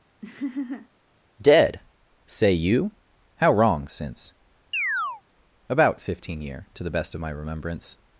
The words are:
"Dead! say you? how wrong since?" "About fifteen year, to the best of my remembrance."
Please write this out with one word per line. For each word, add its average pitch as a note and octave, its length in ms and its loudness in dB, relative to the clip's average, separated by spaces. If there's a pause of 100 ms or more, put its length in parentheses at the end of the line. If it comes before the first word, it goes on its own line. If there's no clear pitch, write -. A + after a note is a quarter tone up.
(1400)
"Dead! D3 400 6 (460)
say G2+ 260 4
you? G#2+ 380 2 (460)
how E3 160 4
wrong G2 360 2
since?" - 440 -10 (1400)
"About C3 320 2
fifteen E2 400 -8
year, C#2+ 340 -10
to - 100 -12
the F2 60 -4
best E2 240 -4
of E2+ 60 -10
my D#2+ 120 -6
remembrance." D#2 680 -8 (220)